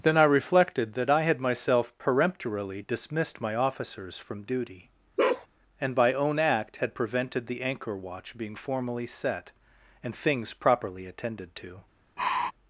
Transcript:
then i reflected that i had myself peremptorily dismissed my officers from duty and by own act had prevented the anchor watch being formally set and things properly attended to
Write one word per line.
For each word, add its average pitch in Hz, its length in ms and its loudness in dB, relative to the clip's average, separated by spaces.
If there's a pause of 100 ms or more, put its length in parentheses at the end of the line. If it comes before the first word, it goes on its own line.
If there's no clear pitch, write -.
then 156 140 6
i 156 60 10
reflected 143 680 4
that 123 160 -2
i 156 140 4
had 156 160 2
myself 123 600 0
peremptorily 110 800 0
dismissed 147 600 -4
my 110 140 -2
officers 117 640 -4
from 104 260 -10
duty 107 480 -6 (880)
and 135 140 -2
by 123 200 6
own 147 240 0
act 139 400 0
had 123 160 -2
prevented 123 520 -2
the 123 160 -6
anchor 131 340 -4
watch 92 420 -12
being 110 180 -8
formally 120 520 -4
set 107 440 -4 (500)
and 117 140 -6
things 131 380 0
properly 95 540 2
attended 95 500 -8
to 90 240 -14 (880)